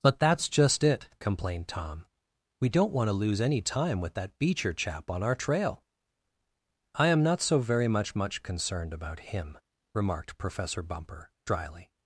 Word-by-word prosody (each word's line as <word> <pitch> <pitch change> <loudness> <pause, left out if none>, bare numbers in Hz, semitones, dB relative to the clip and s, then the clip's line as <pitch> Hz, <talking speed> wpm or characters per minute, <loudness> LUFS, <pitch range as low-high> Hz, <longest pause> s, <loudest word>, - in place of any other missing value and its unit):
"But 140 0 +6
that's 155 +2 +4
just 145 -1 +5
it!" 150 -5 +3
complained 90 -4 -4
Tom. 80 -4 -8 0.5
"We 130 - +2
don't 195 - +4
want 115 - +1
to 100 0 0
lose 105 -1 +1
any 130 +1 +2
time 90 - 0
with 85 0 -7
that 95 0 -7
Beecher 145 - +1
chap 85 - -4
on 90 0 -4
our 125 +4 +1
trail." - - -1 1.1
"I 150 +3 +5
am 165 -2 +6
not 165 +3 +4
so 155 - +4
very 120 -1 +2
much 105 -2 0
much 100 -1 -3
concerned 85 -2 -4
about 80 0 -10
him," 85 -8 -7 0.3
remarked 90 -6 -3
Professor - - -4
Bumper, 80 -1 -11
dryly. 85 +4 -5
105 Hz, 170 wpm, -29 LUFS, 85-135 Hz, 1.1 s, But